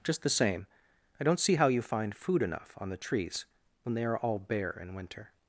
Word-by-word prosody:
Just 160 -1 -1
the 145 - +2
same, 100 - +3 0.5
I - - -3
don't 165 +4 +4
see 185 +2 +6
how 150 -5 +7
you 125 -2 +3
find 110 -2 -3
food 180 -1 +1
enough 85 -5 -4
on 95 -1 -7
the 95 - -6
trees - - -3 0.4
when 120 - -3
they 115 0 -1
are 115 -1 0
all 115 -3 -1
bare 100 -2 -2
in 90 +2 -13
winter." 95 -2 -12
115 Hz, 230 wpm, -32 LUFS, 95-145 Hz, 0.5 s, how